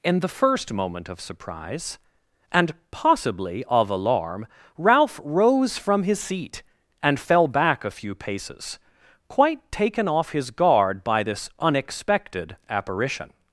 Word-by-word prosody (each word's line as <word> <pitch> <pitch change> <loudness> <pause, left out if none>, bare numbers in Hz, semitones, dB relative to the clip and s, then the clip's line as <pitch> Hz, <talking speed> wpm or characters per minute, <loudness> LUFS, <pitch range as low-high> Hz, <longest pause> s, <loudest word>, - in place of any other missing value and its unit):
In 180 +1 +2
the 185 - -4
first 265 - +1
moment 90 -4 -6
of - - -12
surprise, - - -10 0.5
and 175 -2 +3 0.2
possibly 95 - 0
of 115 -4 +3
alarm, 95 +1 -2 0.3
Ralph 240 - +5
rose 230 - +3
from 200 -1 +1
his 205 +1 0
seat, 190 -3 -7 0.4
and 145 -1 +3
fell 170 -1 +4
back 145 -4 +1
a 105 - -4
few 100 -1 -10
paces, 100 -1 -9 0.5
quite 295 +1 +2
taken 210 0 -1
off 160 0 0
his 145 -4 -3
guard 100 - +3
by 110 +1 +1
this 105 -1 -5
unexpected 140 - -1
apparition. - - -4
160 Hz, 135 wpm, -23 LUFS, -, 0.5 s, Ralph